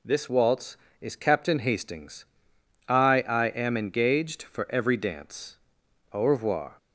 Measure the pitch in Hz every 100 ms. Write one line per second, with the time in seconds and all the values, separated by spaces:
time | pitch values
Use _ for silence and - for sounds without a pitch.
0 | - 147 - 123 117 127 - - _ _
1 | 110 - - 151 - 156 120 107 - 82
2 | 73 - - _ _ _ _ _ - 127
3 | 135 131 - 117 113 120 120 117 104 117
4 | 120 143 160 - - - 101 127 117 117
5 | 98 78 73 - - - _ _ _ _
6 | _ 101 123 135 110 87 69 - _